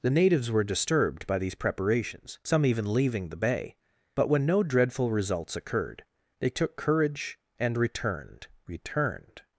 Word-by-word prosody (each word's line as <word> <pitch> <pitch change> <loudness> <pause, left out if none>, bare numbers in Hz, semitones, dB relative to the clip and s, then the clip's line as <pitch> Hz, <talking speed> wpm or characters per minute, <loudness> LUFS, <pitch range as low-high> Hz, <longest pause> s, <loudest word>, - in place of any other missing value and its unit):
The 125 - +3
natives 165 -5 +5
were 110 -2 +3
disturbed 100 -3 +1
by 95 - +1
these 95 0 -3
preparations, 100 +3 -2
some 160 -3 +3
even 115 -5 +1
leaving 115 -7 +1
the 85 - -11
bay, - - -1 0.4
but - - +2
when 145 -1 +3
no 195 +5 +4
dreadful 125 - +2
results 95 -6 -2
occurred, - - -4 0.4
they 130 - +1
took 160 +6 -2
courage 150 -1 0 0.2
and 120 0 0
returned 120 0 -3 0.2
returned. - - -4
120 Hz, 150 wpm, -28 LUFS, 105-145 Hz, 0.4 s, natives